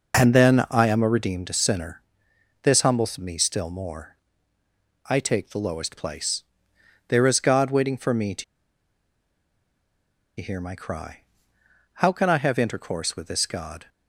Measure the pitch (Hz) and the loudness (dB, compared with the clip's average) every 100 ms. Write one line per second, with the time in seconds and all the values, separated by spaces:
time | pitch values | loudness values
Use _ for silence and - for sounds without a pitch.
0 | _ - 123 127 127 127 - 117 117 110 | _ 4 6 8 6 6 2 2 4 4
1 | 113 113 101 90 90 - - 95 80 - | 2 0 -2 -6 -6 -4 -2 -2 -6 -12
2 | _ _ _ _ _ _ 143 131 135 120 | _ _ _ _ _ _ 2 4 2 0
3 | 113 - 92 85 - 104 85 90 92 80 | -2 -6 -10 -4 -4 -2 -6 -8 -8 -10
4 | - _ _ _ _ _ _ _ _ _ | -14 _ _ _ _ _ _ _ _ _
5 | - 135 - 110 - 104 101 80 80 - | -4 -2 0 -2 -2 -6 -6 -6 -10 -8
6 | 82 76 - - _ _ _ _ _ _ | -10 -8 -8 -8 _ _ _ _ _ _
7 | _ 120 131 123 147 131 135 135 135 131 | _ 2 2 2 2 2 2 0 -2 -4
8 | - 113 104 92 - _ _ _ _ _ | -2 -2 -2 -6 -14 _ _ _ _ _
9 | _ _ _ _ _ _ _ _ _ _ | _ _ _ _ _ _ _ _ _ _
10 | _ _ _ - 92 92 90 92 - 85 | _ _ _ -14 -10 -8 -8 -10 -10 -10
11 | 78 - _ _ _ _ _ _ _ - | -10 -16 _ _ _ _ _ _ _ 0
12 | 180 185 185 156 143 131 117 98 - 85 | 0 2 0 2 0 0 -2 -4 -8 -6
13 | 82 - 80 85 - 90 80 78 - _ | -6 -8 -8 -6 -4 -6 -10 -16 -20 _